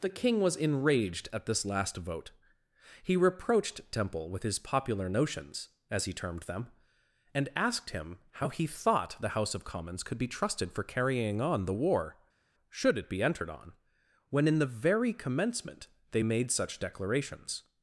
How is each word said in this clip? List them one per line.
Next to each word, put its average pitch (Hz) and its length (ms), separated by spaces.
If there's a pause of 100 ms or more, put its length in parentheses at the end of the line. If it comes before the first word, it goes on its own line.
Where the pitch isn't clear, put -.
The 196 80
king 226 320
was 180 160
enraged 139 720
at 110 140
this 110 180
last 98 340
vote: 85 340 (720)
he 185 120
reproached 185 760
Temple 87 400
with 95 100
his 104 160
popular 107 500
notions, 95 640 (220)
as 104 140
he 95 80
termed 87 280
them; 98 300 (640)
and 139 200
asked 240 360
him 85 260 (140)
how - 180
he 160 160
thought 156 540
the - 180
house 107 160
of 98 100
commons 87 380
could - 160
be 123 100
trusted 123 440
for 104 120
carrying 120 560
on 127 260
the 90 80
war, 107 460 (480)
should 226 300
it - 100
be 95 140
entered 127 260
on, 76 260 (560)
when 143 180
in 156 100
the 147 80
very 180 480
commencement 190 720 (240)
they 113 140
made 113 280
such - 300
declarations. 98 840 (180)